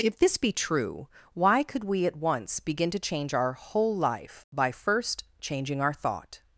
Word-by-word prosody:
If 220 0 +2
this 360 +1 +5
be 245 -6 +2
true, 145 - -1 0.3
why 195 +9 +6
could 275 -4 -5
we 195 -3 +1
at 175 - -2
once 160 +1 -1
begin 170 +2 -1
to 205 - -2
change 150 -6 -3
our 125 +1 +2
whole 215 +11 0
life 175 - -3
by 135 -3 +2
first 210 - 0 0.2
changing 140 +3 -3
our 145 +1 +3
thought? 145 - -5
170 Hz, 180 wpm, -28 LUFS, 145-210 Hz, 0.3 s, why